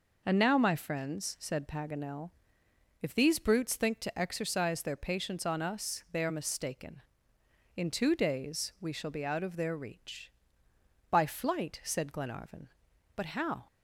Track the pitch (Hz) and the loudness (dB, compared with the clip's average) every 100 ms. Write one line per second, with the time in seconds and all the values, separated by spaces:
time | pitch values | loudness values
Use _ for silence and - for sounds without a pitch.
0 | _ _ 196 190 226 277 226 156 - 143 | _ _ 2 6 8 8 6 2 -2 -4
1 | 135 175 - - - 156 143 156 151 147 | -4 -4 -6 -8 -2 -2 -2 -6 -4 -4
2 | 143 143 170 _ _ _ _ _ _ _ | -4 -6 -10 _ _ _ _ _ _ _
3 | - - 285 320 - 226 233 - 226 220 | -2 4 6 6 4 4 4 0 0 0
4 | - - 180 - 220 190 170 165 - 143 | -4 -2 -4 -2 -2 0 0 0 -4 -4
5 | - 185 - 180 175 160 165 202 - - | -2 -2 -2 -4 -2 -2 -2 -4 -6 -6
6 | _ 165 165 156 - - 139 131 - 139 | _ -2 0 -2 -4 -4 -4 -6 -14 -16
7 | _ _ _ _ _ _ _ - 170 - | _ _ _ _ _ _ _ -4 -4 2
8 | 262 330 175 131 135 156 - _ 165 147 | 4 4 2 2 -4 -6 -6 _ -6 -4
9 | 156 151 143 156 185 170 165 160 127 - | -6 -4 -2 -2 -2 -2 -2 -2 -8 -12
10 | - - - _ _ _ _ _ _ _ | -14 -14 -16 _ _ _ _ _ _ _
11 | _ 170 156 - 269 349 165 - - - | _ 4 4 -2 -2 0 -4 -6 -4 -2
12 | 147 - 131 113 - - - _ _ _ | -2 -6 -6 -8 -12 -16 -18 _ _ _
13 | _ - 165 220 330 170 - _ | _ -8 -6 -4 -4 -4 -10 _